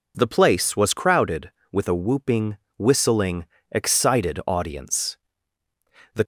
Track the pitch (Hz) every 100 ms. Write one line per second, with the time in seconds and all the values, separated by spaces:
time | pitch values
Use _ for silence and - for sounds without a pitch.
0 | _ - 120 - 185 90 - - 104 -
1 | 185 175 95 80 - _ _ 95 98 87
2 | 92 139 - 117 107 104 _ _ 104 139
3 | - 110 92 87 85 _ _ - - -
4 | 135 127 87 73 - 90 82 71 64 -
5 | - - _ _ _ _ _ _ _ _
6 | - -